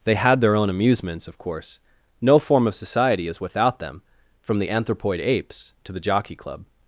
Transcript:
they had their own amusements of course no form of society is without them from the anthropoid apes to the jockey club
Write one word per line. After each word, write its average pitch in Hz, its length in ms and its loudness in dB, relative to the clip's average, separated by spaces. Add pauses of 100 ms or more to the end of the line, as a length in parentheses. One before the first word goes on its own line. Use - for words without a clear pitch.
they 110 120 2
had 127 260 2
their 107 140 4
own 107 140 0
amusements 95 580 -2
of - 100 -20
course - 420 -12 (420)
no 139 180 8
form 131 280 4
of 101 80 -2
society 110 520 -2
is 82 140 -8
without 110 380 -2
them 78 220 -12 (400)
from 107 180 -2
the 92 120 -2
anthropoid 101 520 -2
apes - 520 -4 (100)
to 95 100 -16
the 90 80 -8
jockey 98 360 -4
club 69 280 -14 (220)